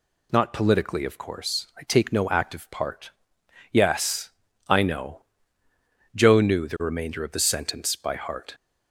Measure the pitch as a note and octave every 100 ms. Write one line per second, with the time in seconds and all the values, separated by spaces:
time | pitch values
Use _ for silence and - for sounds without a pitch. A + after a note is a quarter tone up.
0 | _ _ _ A#2 A2 - G#2+ F#2+ - E2
1 | C2+ - - - - - - - - B2+
2 | - G#2+ F#2+ F2 - D#2+ - - D2+ -
3 | - _ _ _ _ - - A2+ F#2+ -
4 | - - - _ _ _ - G2 G2 D2
5 | C2+ - _ _ _ _ _ _ _ _
6 | _ G2+ A2+ A2 G2+ F#2 D#2 D#2+ E2 E2
7 | E2 D#2+ D2+ - - D2+ D2 C#2 - -
8 | C#2+ C#2 - C2 - - _ _ _